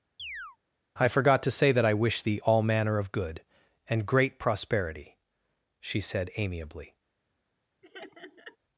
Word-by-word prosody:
"I - - +4
forgot - - +3
to - - 0
say 140 -2 +5
that 120 -2 +3
I 110 - +4
wish 110 0 0
thee 105 -2 -3
all 110 0 +3
manner 110 -1 0
of 100 -2 -5
good, 90 -6 -7 0.5
and 110 -2 -2
great 130 +3 +2
prosperity," 85 -8 -3 0.6
she - - -4
said 90 -1 -1
amiably. 85 -7 -8
105 Hz, 125 wpm, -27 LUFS, 95-115 Hz, 0.6 s, say